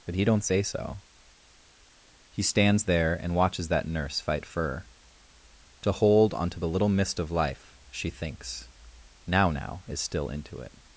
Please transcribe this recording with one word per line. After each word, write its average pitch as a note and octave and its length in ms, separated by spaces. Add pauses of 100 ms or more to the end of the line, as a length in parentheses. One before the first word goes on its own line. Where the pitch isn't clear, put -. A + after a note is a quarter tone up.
But F2+ 100
he G2 100
don't G#2+ 180
say F#2+ 200
so. - 360 (1300)
He - 120
stands G#2 440
there E2+ 280
and E2+ 220
watches F2+ 320
that D#2+ 200
nurse D#2 320
fight D2+ 260
fur D#2 400 (960)
to G2+ 100
hold G#2+ 420
onto E2+ 260
the E2+ 120
little F#2+ 200
mist G2 300
of D#2+ 120
life D#2+ 480 (120)
she - 200
thinks - 580 (580)
now F2+ 240
now D2 380
is D2 120
still D2+ 280
into C#2+ 320
it. - 180 (200)